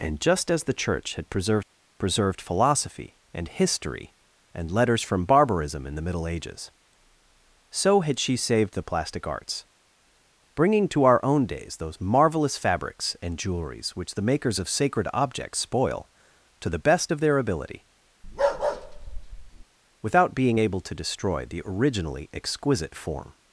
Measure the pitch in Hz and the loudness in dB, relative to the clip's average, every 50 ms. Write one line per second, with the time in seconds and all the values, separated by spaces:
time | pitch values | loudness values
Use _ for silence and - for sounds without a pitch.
0 | 85 80 76 73 - 156 180 185 - - 170 156 - - 123 - - - 87 64 | -2 -4 -4 0 2 2 2 2 2 0 -2 0 0 -2 -4 -2 0 -2 -2 -2
1 | - - - - 80 _ - 101 90 110 107 107 101 _ _ _ _ _ _ _ | -4 -6 -8 -8 -8 _ -4 -2 0 2 0 0 0 _ _ _ _ _ _ _
2 | - 95 85 - 104 95 92 - - - 90 90 117 139 147 - - - - - | -2 0 2 2 2 2 0 -4 -6 -4 2 2 4 4 4 2 -2 -4 -10 -14
3 | - - _ _ _ _ - - 85 - - - 190 180 - - - 73 60 - | -16 -16 _ _ _ _ -8 -8 -8 -8 -2 0 0 0 0 -4 -4 -8 -8 -8
4 | - - _ _ _ _ _ _ _ _ _ 87 85 80 90 117 123 120 117 110 | -12 -16 _ _ _ _ _ _ _ _ _ -8 -6 -2 2 2 2 4 2 0
5 | - - 101 92 90 92 135 143 151 120 101 85 76 71 76 73 65 69 73 78 | 0 0 0 0 4 6 6 6 6 6 4 0 0 -2 -6 -8 -8 -8 -6 -6
6 | 80 90 85 82 80 82 85 82 - - 50 - - - _ _ _ _ _ _ | -4 -4 -4 -4 -4 -4 -6 -6 -8 -10 -14 -14 -16 -18 _ _ _ _ _ _
7 | _ _ _ _ _ _ _ _ _ _ _ _ _ _ - - - 190 202 202 | _ _ _ _ _ _ _ _ _ _ _ _ _ _ -6 0 2 4 4 4
8 | 170 151 131 - - - 127 117 - - 120 110 110 95 - 95 85 - 87 82 | 4 2 -2 -2 0 -2 -2 -2 0 2 2 2 2 2 -2 -8 -6 -4 -4 -4
9 | 76 - - 87 - 80 69 53 - - - - - _ _ _ _ _ _ _ | -4 -4 -8 -8 -6 -6 -8 -8 -8 -8 -10 -10 -10 _ _ _ _ _ _ _
10 | _ _ _ _ _ _ _ _ _ _ _ - 156 196 220 214 202 160 - 147 | _ _ _ _ _ _ _ _ _ _ _ 2 4 4 6 4 2 2 4 6
11 | 135 127 123 - - 131 143 147 127 90 85 65 - - - - 82 80 78 - | 8 8 8 6 6 4 4 4 2 2 -2 -8 -8 -14 -10 -8 -8 -8 -6 -4
12 | 92 95 113 135 156 160 156 160 151 135 - - - 107 90 85 76 - - - | -2 2 4 6 6 6 4 2 0 0 0 0 0 0 0 2 -2 -8 -8 -6
13 | - - - - - 87 85 78 - 95 90 85 82 69 60 55 55 - - 90 | -8 -8 -6 -6 -6 -6 -6 -4 -2 -2 -2 -2 -4 -6 -8 -8 -10 -8 -8 -6
14 | 90 - - - 101 113 135 147 - 131 98 98 90 - - - 143 135 - 117 | -8 -6 -4 -2 0 0 0 2 0 0 -2 0 -2 -2 0 0 0 0 0 -2
15 | 98 - - 123 139 139 - - - - - - - - - 123 131 82 60 - | -2 -2 0 -2 -2 -2 -2 -10 -10 -6 -6 -8 -6 -2 0 0 0 0 -2 -4
16 | - _ _ _ _ _ _ _ _ _ _ _ - 98 82 82 - 147 165 175 | -8 _ _ _ _ _ _ _ _ _ _ _ -6 -4 -4 0 4 4 4 4
17 | - - 165 147 156 151 143 139 123 107 90 76 64 - - - _ _ _ _ | 2 -2 -2 0 2 2 2 2 2 0 -2 -2 -4 -8 -12 -16 _ _ _ _
18 | _ _ _ _ - - - 523 554 - - - 571 587 - - - - - - | _ _ _ _ -16 -14 -2 2 2 2 2 0 -2 -4 -4 -4 -12 -16 -14 -14
19 | - - - - - - - - - - - - - _ _ _ _ _ _ _ | -12 -10 -10 -10 -10 -10 -14 -14 -16 -16 -18 -20 -20 _ _ _ _ _ _ _
20 | - 110 - 180 180 - - 135 131 123 113 110 110 104 92 92 - - 85 73 | -6 2 4 4 4 4 2 2 2 4 4 4 4 2 0 -2 -6 -6 -10 -8
21 | 82 - - - - 98 87 69 62 58 82 85 - 104 92 95 127 147 123 101 | -6 -8 -6 -2 -2 -2 0 -2 -4 -6 -10 -10 -8 -6 -2 2 2 2 2 0
22 | 82 76 65 69 78 - - - - - - - - 143 135 85 82 71 - - | -4 -4 -6 -8 -12 -10 -12 -10 -8 -8 -8 -4 0 0 0 0 0 -8 -10 -10
23 | - - 78 67 - 64 - _ _ _ | -8 -6 -6 -6 -8 -12 -20 _ _ _